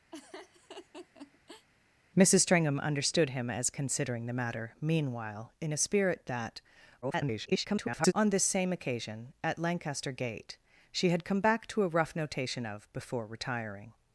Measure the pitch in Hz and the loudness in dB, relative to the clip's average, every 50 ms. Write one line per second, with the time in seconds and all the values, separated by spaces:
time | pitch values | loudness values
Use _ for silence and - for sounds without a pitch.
0 | _ _ - 294 - - - - 370 _ _ - _ _ - 427 - _ - 302 | _ _ -18 -18 -16 -16 -18 -18 -18 _ _ -20 _ _ -16 -16 -16 _ -16 -16
1 | 359 _ _ - 294 285 _ _ _ - 415 - _ _ _ _ _ _ _ _ | -16 _ _ -18 -18 -18 _ _ _ -20 -20 -20 _ _ _ _ _ _ _ _
2 | _ _ - 175 190 - - 180 - - 190 170 165 147 139 139 - 151 147 143 | _ _ 6 6 8 8 8 6 6 6 4 4 6 4 2 0 0 0 0 0
3 | 135 - - 175 160 139 127 135 120 120 107 113 123 - - - 143 127 - - | 0 2 4 4 2 4 2 -4 -2 -2 -2 -2 -2 -2 -2 -2 -4 -2 0 -2
4 | 143 127 123 117 117 120 120 127 123 117 113 113 113 113 - - 151 156 165 160 | -2 -2 -2 -4 -4 -4 -2 -2 -2 -2 -4 -6 -8 -8 -8 -4 0 2 2 2
5 | 147 135 120 117 110 107 104 104 110 - _ _ 165 151 151 147 - - - 202 | 2 0 -2 -4 -6 -8 -8 -10 -12 -14 _ _ -4 -4 0 0 0 2 2 2
6 | 196 185 170 - _ - 127 120 113 110 _ - _ _ _ - - - - _ | 4 2 0 -2 _ -6 -4 -4 -4 -6 _ -14 _ _ _ -20 -20 -20 -16 _
7 | - - 175 165 143 135 110 107 - - 190 - - - 208 208 - - - - | -6 -4 -2 0 0 0 -2 -4 0 0 0 0 2 -2 -2 -2 -2 -4 -2 2
8 | - 190 175 196 214 214 190 190 - - - 190 185 185 180 - - 143 123 117 | 2 4 4 4 2 4 4 2 2 2 2 0 0 0 -2 -2 -2 -4 -4 -4
9 | - - 107 110 117 131 - _ - 165 - - 165 170 175 170 - 156 135 - | -4 -8 -10 -10 -12 -14 -12 _ -4 -4 -2 -2 -2 -2 -2 -2 -4 -4 -6 -4
10 | - 147 131 - 127 120 107 - - - - _ _ _ _ - _ _ - - | -6 -6 -4 -4 -4 -4 -4 -8 -12 -14 -18 _ _ _ _ -20 _ _ -2 2
11 | - 180 170 175 - - 196 196 185 220 226 226 - - - 220 202 175 156 170 | 2 4 2 2 0 0 0 2 4 2 2 2 -2 -4 0 0 0 2 2 2
12 | 160 - - 170 156 147 - - 131 123 - 131 120 110 104 104 - _ - 135 | 0 2 -2 -4 -4 -4 -2 -4 -4 -4 -4 -4 -4 -6 -6 -10 -12 _ -12 -12
13 | - - 135 120 110 104 113 - - 135 127 117 110 107 98 101 107 113 - _ | -8 -4 -4 -4 -4 -6 -8 -8 -6 -4 -4 -4 -4 -6 -8 -10 -14 -18 -20 _
14 | _ _ | _ _